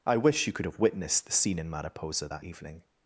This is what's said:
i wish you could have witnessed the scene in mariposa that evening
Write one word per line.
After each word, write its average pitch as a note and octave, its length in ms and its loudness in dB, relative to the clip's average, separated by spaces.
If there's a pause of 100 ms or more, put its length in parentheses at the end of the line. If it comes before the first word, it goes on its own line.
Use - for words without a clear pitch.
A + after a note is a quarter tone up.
i A#2+ 140 4
wish C#3+ 300 4
you G2+ 60 -2
could F#2 120 -4
have E2+ 140 -6
witnessed F#2+ 480 2
the - 40 -6
scene F#2+ 280 2
in D#2+ 100 -6
mariposa D#2 580 -6
that D2 180 -10
evening D#2+ 440 -14 (180)